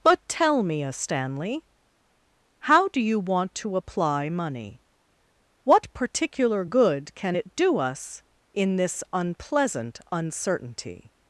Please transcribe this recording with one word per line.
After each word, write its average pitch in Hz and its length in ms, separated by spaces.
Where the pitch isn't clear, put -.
'But 339 240
tell 302 360
me, 156 200
a 135 80
Stanley, 147 720
how 339 280
do 330 120
you 220 200
want 185 360
to 196 200
apply 151 540
money? 139 520
What 339 300
particular 240 720
good 165 520
can 180 220
it 180 220
do 339 220
us 131 440
in 190 240
this 180 260
unpleasant 175 880
uncertainty?' 151 1000